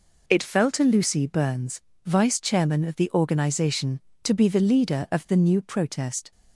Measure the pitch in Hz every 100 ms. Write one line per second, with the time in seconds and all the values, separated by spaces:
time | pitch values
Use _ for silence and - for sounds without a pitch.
0 | _ _ _ 180 - 190 247 - 277 220
1 | 180 156 139 160 139 127 127 - _ _
2 | 180 190 226 - - 196 156 151 165 160
3 | 175 175 160 151 147 143 160 - 135 135
4 | - - - 208 208 190 196 262 254 139
5 | - 170 - 185 175 190 196 - 156 -
6 | 131 - - _ _